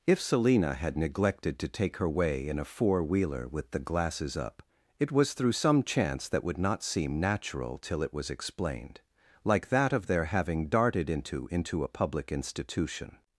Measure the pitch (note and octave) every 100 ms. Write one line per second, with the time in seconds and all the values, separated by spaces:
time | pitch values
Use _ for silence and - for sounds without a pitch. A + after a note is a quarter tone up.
0 | - F#3 - C3 A#2+ B2 D#2 C2+ D#2+ C#2+
1 | D#2 C#2+ G2 - E2+ C#2 D#2 - F#2+ -
2 | F2 D2+ E2 C2+ C#2+ D2 D2 - A2 F#2
3 | D#2 F#2+ F2 C2+ B1 D2+ - D2+ C2+ E2+
4 | E2+ - D2 D#2 A#1 - _ _ _ _
5 | C#3+ C#3 C#3+ - B2 A2+ D#3 D3+ - -
6 | E2+ C2+ - F2+ E2+ E2+ F#2+ A2 - -
7 | D2 D2 F#2+ G#2 - C#2 A#1+ B1+ - D#2+
8 | D2+ D2+ D2 C2+ - - E2+ B1 B1 -
9 | _ _ _ _ G#2 G2+ - C3 C3+ C3
10 | F#2 F2+ D#2+ G2 F2 D#2+ D#2 A2+ A#2+ F#2+
11 | D2+ D#2 - C#2 C2 F2 E2+ E2+ C#2 -
12 | F2+ D2+ - C#2+ - - C#2+ - D#2 -
13 | - - _